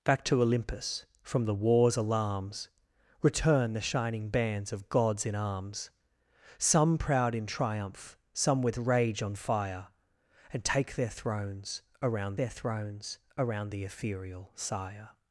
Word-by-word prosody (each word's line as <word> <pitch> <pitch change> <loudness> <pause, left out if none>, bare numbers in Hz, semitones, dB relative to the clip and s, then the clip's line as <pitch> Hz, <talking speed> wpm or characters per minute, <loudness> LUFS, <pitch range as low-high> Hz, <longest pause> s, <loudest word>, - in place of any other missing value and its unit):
Back 135 -1 +3
to 135 -4 +4
Olympus, 120 -1 0 0.2
from 125 -4 0
the 105 - +1
war's 120 +3 +6
alarms, 105 -2 -2 0.5
Return 135 -8 +4
the 110 -3 -2
shining 115 -5 -1
bands 105 -1 -1
of 100 0 -8
gods 110 -3 +2
in 105 - -3
arms; 100 0 -5 0.7
Some 160 0 +6
proud 125 -6 +2
in 110 -2 -3
triumph, 105 -3 -4
some 135 -3 +3
with 120 -1 0
rage 120 -3 +2
on 100 -1 -4
fire; 100 -2 -3 0.6
And - - -5
take 135 0 +2
their 125 -5 -1
thrones 100 -3 -5 0.2
around 105 -7 -1
their 120 +3 -1
thrones 105 -3 -6 0.2
around 110 -6 -2
the 100 -1 -6
ethereal 95 -2 -8
sire. 105 +2 -6
110 Hz, 135 wpm, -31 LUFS, 100-120 Hz, 0.7 s, war's